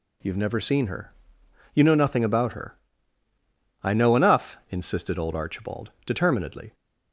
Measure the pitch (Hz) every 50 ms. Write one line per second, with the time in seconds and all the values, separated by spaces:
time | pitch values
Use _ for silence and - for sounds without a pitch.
0 | _ _ _ _ - 98 90 98 104 104 113 110 - - 139 143 131 95 90 -
1 | - - _ - _ - _ _ _ _ _ _ _ _ _ 151 147 160 160 147
2 | 147 135 - 123 117 107 110 117 123 110 - - - - _ _ _ _ _ _
3 | _ _ _ _ _ _ _ _ _ _ _ _ _ _ _ _ - 98 104 110
4 | 120 120 120 120 165 202 165 - - - - - _ _ - 90 87 - - 87
5 | - - 87 87 82 80 80 82 78 - - - - - - - - - _ _
6 | _ - 120 - 175 180 143 101 82 73 - - - 107 _ _ _ _ _ _
7 | _ _